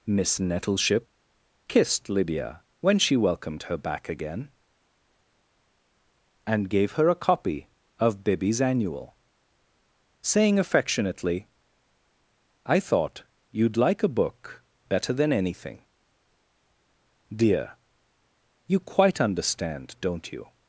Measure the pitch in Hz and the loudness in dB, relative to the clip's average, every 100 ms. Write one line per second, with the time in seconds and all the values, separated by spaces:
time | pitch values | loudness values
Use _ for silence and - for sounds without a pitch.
0 | - 101 90 - 92 87 - 98 - 104 | 0 0 0 -2 -2 -2 -2 0 2 0
1 | - _ _ _ _ _ - 247 165 - | -2 _ _ _ _ _ 2 2 2 -2
2 | - 98 82 78 58 78 _ _ 180 202 | -2 -2 0 -2 -6 -12 _ _ 0 2
3 | - 131 98 85 - 78 - 82 80 73 | 2 4 2 0 -6 -10 -6 -6 -4 -6
4 | - 80 76 87 143 _ _ _ _ _ | -8 -8 -8 -8 -12 _ _ _ _ _
5 | _ _ _ _ _ _ _ _ _ _ | _ _ _ _ _ _ _ _ _ _
6 | _ _ _ _ - 110 95 98 101 - | _ _ _ _ -2 -2 2 2 2 2
7 | 160 170 - 175 - 76 - _ _ _ | 0 2 0 0 -2 -6 -10 _ _ _
8 | 117 98 101 92 98 113 131 131 98 71 | 0 0 -2 0 0 0 0 0 -2 -6
9 | 62 _ _ _ _ _ _ _ _ _ | -12 _ _ _ _ _ _ _ _ _
10 | _ _ - 208 214 196 180 156 - - | _ _ -2 2 2 2 2 0 0 -2
11 | 98 - 90 87 - _ _ _ _ _ | -4 -2 -2 -4 -6 _ _ _ _ _
12 | _ _ _ _ _ _ - 170 - 95 | _ _ _ _ _ _ 0 0 2 0
13 | 78 - - _ _ 107 113 113 135 202 | 0 -8 -20 _ _ 0 0 2 2 2
14 | 196 110 80 _ - - _ _ _ 95 | 0 0 -2 _ -20 -20 _ _ _ -2
15 | - 131 151 120 92 90 67 58 _ _ | -2 -2 0 2 0 -4 -14 -16 _ _
16 | _ _ _ _ _ _ _ _ _ _ | _ _ _ _ _ _ _ _ _ _
17 | _ _ _ 110 113 87 60 - _ _ | _ _ _ 2 4 4 -2 -14 _ _
18 | _ _ _ _ _ _ - 185 - - | _ _ _ _ _ _ -2 -2 0 2
19 | 190 - 117 87 - - 85 73 65 - | 2 4 0 0 -4 -4 -6 -6 -12 -6
20 | 92 85 - 65 - _ | -6 -6 -10 -14 -16 _